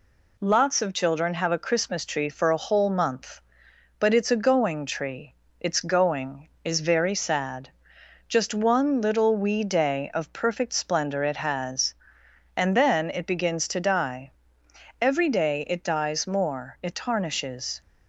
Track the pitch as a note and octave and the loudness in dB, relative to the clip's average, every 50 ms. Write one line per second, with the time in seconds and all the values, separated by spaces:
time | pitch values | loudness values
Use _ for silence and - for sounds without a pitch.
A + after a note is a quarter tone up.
0 | _ _ _ _ _ _ _ _ G3+ G3+ G#3 A3+ C4+ C#4+ - - G#3 G3 F#3+ - | _ _ _ _ _ _ _ _ 2 4 4 4 4 2 0 -2 -2 -2 -2 0
1 | F#3 E3+ D#3+ D3+ E3 F3 F3 E3+ F#3 E3+ F3 E3 - - - - - - F#3 D#3+ | 0 2 2 2 0 -2 0 0 0 0 0 -2 0 -2 -2 -2 0 -4 -6 -6
2 | - - - D3+ D3 D3 - - F3 D#3+ D#3+ D#3 - - G#3+ G#3 G3+ G3+ F#3+ F#3 | -6 -4 -4 -2 -2 -4 -2 0 2 2 2 2 0 0 2 2 2 2 2 0
3 | E3+ C#3 B2+ C3 - - - - _ _ _ _ - - _ _ _ _ _ _ | 0 0 -2 -6 -14 -20 -20 -20 _ _ _ _ -20 -20 _ _ _ _ _ _
4 | G#3 G#3+ G#3+ A#3+ A3 - B3 A3 G#3 C4 C4 C4 A#3 F#3 D#3 D3+ D3 C#3 - - | 2 4 4 4 4 2 0 2 4 4 4 4 4 2 0 -4 -6 -6 -6 -6
5 | C#3+ C3+ C3 C#3 D3 C3+ _ _ _ _ _ _ - F3 - - - F3 F#3 F3+ | -6 -6 -8 -10 -16 -18 _ _ _ _ _ _ -4 -2 -2 -2 -2 2 4 4
6 | F#3 F3 D#3 C3+ C3 C3+ C#3 C#3 D3+ _ _ _ _ E3+ D#3+ D#3 D#3 E3+ E3+ D#3+ | 4 4 2 -2 -4 -8 -10 -14 -18 _ _ _ _ -4 -2 0 2 2 2 4
7 | E3+ F#3+ G3+ F#3+ - - D#3 C#3+ C3+ C3 B2+ C3 C3 - _ _ _ _ - - | 2 0 -2 -2 -2 -2 -2 -2 -2 -4 -8 -12 -14 -16 _ _ _ _ -20 -20
8 | - - - - _ _ - A3+ G#3 - A3+ G#3 G#3+ A#3 A#3 B3+ C#4 D4 C#4+ B3 | -20 -20 -20 -20 _ _ 0 0 0 0 -2 0 2 4 4 4 4 2 2 2
9 | G#3 G#3+ G#3+ A3+ A3 A3 A3 G3+ G3 G#3 G#3 G#3+ A3 G3 F#3 E3+ D#3 C#3+ C#3 C#3 | 2 2 2 4 4 4 4 2 2 0 0 0 0 0 2 2 2 2 0 -2
10 | C#3 - - E3 D#3 - _ - - A#3 A3 - B3+ - - - - - F#3 D#3+ | -4 -4 -6 -6 -6 -6 _ -2 -2 -2 0 0 -4 -4 -2 -6 -2 0 0 0
11 | D3 D3 C#3+ C#3 C#3+ D3 D3 - D3+ D3+ C#3 C3 C3 B2+ C3 C3 - - - _ | 0 0 -2 -2 -2 -2 -2 -2 -4 -2 -2 -2 -4 -6 -4 -4 -4 -4 -6 _
12 | - - _ _ _ - _ _ _ _ _ - F#3 F#3 F#3+ A#3 C#4+ C#4 F3+ D#3+ | -20 -20 _ _ _ -20 _ _ _ _ _ -2 0 2 4 4 4 4 4 2
13 | D#3+ E3 - E3+ F3 - F#3 E3+ F3+ E3+ E3 E3 - - - F#3 F3 G3 F#3+ F3+ | 0 -2 -6 -6 -4 -4 -2 0 0 -2 -2 -2 -6 -4 -4 -2 0 2 2 2
14 | D3+ C3 B2+ B2+ C3 - _ _ _ _ _ _ _ _ _ - - - _ _ | 0 -2 -6 -10 -14 -18 _ _ _ _ _ _ _ _ _ -20 -20 -20 _ _
15 | - C4 C#4 D#4+ F4 D#4+ A#3 F#3+ D#3+ D3+ D3 D3 D3+ - F3 F3 _ F3+ D#3+ D#3 | 0 0 2 2 0 0 2 2 2 0 0 -2 -4 -4 -6 -4 _ -2 -2 0
16 | D3+ D3+ D#3 D#3 - F#3 F#3+ G3 F#3+ D#3 C3+ C3 B2 C3+ - _ - F3 - - | 0 -2 -4 -4 -4 -2 -2 0 0 -2 -2 -6 -10 -12 -14 _ -10 -8 -8 -6
17 | - B3 A#3 G#3+ F#3 D#3 - - - C3+ B2+ B2 - - - - _ _ _ _ | -4 -2 -2 -2 -2 -2 -4 -6 -6 -6 -8 -8 -8 -10 -10 -10 _ _ _ _
18 | _ | _